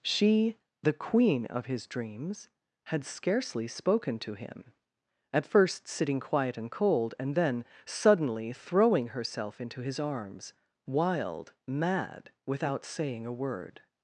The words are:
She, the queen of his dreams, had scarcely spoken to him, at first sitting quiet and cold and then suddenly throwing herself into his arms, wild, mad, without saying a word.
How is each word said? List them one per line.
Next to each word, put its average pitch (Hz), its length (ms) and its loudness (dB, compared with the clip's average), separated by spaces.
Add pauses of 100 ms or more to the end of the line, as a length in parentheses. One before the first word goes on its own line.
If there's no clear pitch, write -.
She, 214 560 4 (240)
the 151 120 4
queen 180 520 4
of 120 220 -6
his 123 180 -4
dreams, 123 640 -8 (360)
had 151 200 -2
scarcely 185 640 -2
spoken 185 520 0
to 110 140 -8
him, - 400 -14 (580)
at 151 140 2
first - 420 4
sitting 139 320 0
quiet 131 380 0
and 113 140 -6
cold 135 480 2
and 135 160 -4
then 135 280 2 (220)
suddenly 123 680 4
throwing 175 580 2
herself 110 520 -6
into 123 200 -8
his 127 180 -4
arms, 113 540 -6 (320)
wild, 135 680 -2 (160)
mad, 151 640 -4 (140)
without 139 380 -4
saying 123 420 -6
a 120 60 -6
word. 120 500 -6 (220)